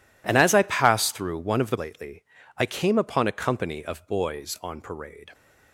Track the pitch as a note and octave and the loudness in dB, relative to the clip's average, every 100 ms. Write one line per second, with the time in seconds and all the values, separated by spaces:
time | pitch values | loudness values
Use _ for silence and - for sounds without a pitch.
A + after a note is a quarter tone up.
0 | _ _ - A#2+ E3+ G#3 G3 - C3 A2 | _ _ 2 4 6 6 4 4 6 6
1 | - - F#2 E2 F2+ A2 A#2 A2 D#2+ - | 0 -4 -6 -4 0 0 0 -2 -6 -12
2 | D2 C#2 _ - - - - - F#3 A3 | -14 -16 _ -20 -20 -4 -4 0 0 0
3 | - C#3+ G#2+ - - A#2+ F2 D2+ D2+ F2+ | 0 0 0 -2 -4 -2 -4 -6 -10 -12
4 | _ G2+ E2+ D2 C#2 - F2 D#2 - D#2+ | _ -2 -2 -4 -10 -10 -10 -12 -12 -12
5 | C#2+ - D2 - _ _ _ | -14 -16 -20 -20 _ _ _